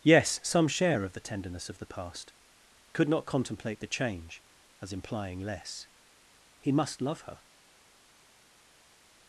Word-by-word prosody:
Yes, 155 -1 +9
some 170 -3 +5
share 155 - +4
of 95 -1 -5
the - - -9
tenderness 95 -4 -7
of - - -11
the - - -10
past. - - -10 0.6
Could 165 -2 +4
not 160 0 +3
contemplate 110 -5 -2
the 105 - -7
change 95 -10 -3 0.4
as 100 0 -10
implying 95 -1 -6
less. 100 0 -7 0.7
He 140 - +1
must 145 -2 +2
love 150 +5 -2
her. - - -14
110 Hz, 135 wpm, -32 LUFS, 95-150 Hz, 0.7 s, Yes